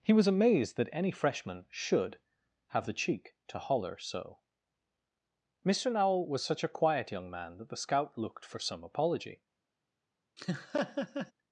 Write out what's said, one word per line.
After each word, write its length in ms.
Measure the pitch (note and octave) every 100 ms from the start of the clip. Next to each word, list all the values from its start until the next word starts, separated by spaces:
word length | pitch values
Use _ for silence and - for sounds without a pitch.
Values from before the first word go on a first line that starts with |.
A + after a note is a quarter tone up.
He 100 | -
was 140 | A3 G3
amazed 500 | F#3+ A#3 F#3 G#2+ -
that 120 | A#2+
any 200 | D#3 F#3+
freshman 540 | - C#3+ - - F2+ -
"should 480 | - - D#3 F#2 - _ _ _ _ _
have 180 | A#2 A2+
the 80 |
cheek 420 | G#2+ - A2+ - _ -
to 120 | -
holler 380 | - C3 F2+ F2
so". 420 | - F#2 - - _ _ _ _ _ _ _ _ _ _ _ _
Mister 260 | F3+ G3+ B3+
Nowell 380 | A3 G3 F#3 D#3+
was 180 | C#3
such 180 | - D#3
a 120 | D#3+
quiet 380 | - D#3+ D3 A2
young 180 | G2 F2+
man, 260 | F2+ E2+ F2
that 140 | A2+
the 80 | A#2+
scout 400 | - C#3 D3 -
looked 260 | A2 -
for 140 | - A#2
some 260 | - F2
apology. 560 | E2+ - E3 D3+ - - _ _ _ _ _ _ _ _ _ - - D#3 - - - - A3+ C#4 - _ _